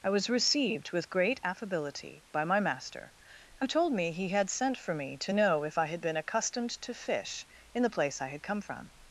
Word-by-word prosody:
I 190 Hz, -, +1 dB
was 200 Hz, +2 st, +2 dB
received 245 Hz, -1 st, +4 dB
with 170 Hz, -3 st, -2 dB
great 190 Hz, +8 st, +3 dB
affability 180 Hz, -6 st, -5 dB
by 150 Hz, 0 st, 0 dB
my 195 Hz, +4 st, +4 dB
master, 205 Hz, -, -3 dB, 0.4 s
who 270 Hz, -, -1 dB
told 320 Hz, +4 st, +3 dB
me 170 Hz, -7 st, +1 dB
he 185 Hz, +2 st, -3 dB
had 200 Hz, 0 st, +3 dB
sent 255 Hz, +4 st, 0 dB
for 180 Hz, -, -4 dB
me 140 Hz, -2 st, -6 dB
to 190 Hz, +7 st, -2 dB
know 195 Hz, -8 st, +4 dB
if 155 Hz, +2 st, -6 dB
I 165 Hz, -1 st, +4 dB
had 170 Hz, +2 st, -6 dB
been 165 Hz, -2 st, -1 dB
accustomed 225 Hz, +8 st, -1 dB
to 245 Hz, -, -7 dB
fish -, -, -4 dB, 0.3 s
in 240 Hz, -, +2 dB
the 240 Hz, -, +4 dB
place 140 Hz, -8 st, 0 dB
I 135 Hz, -, -3 dB
had 145 Hz, +2 st, -10 dB
come 205 Hz, +2 st, -3 dB
from. 200 Hz, -, -10 dB
190 Hz, 215 wpm, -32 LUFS, 160-230 Hz, 0.4 s, received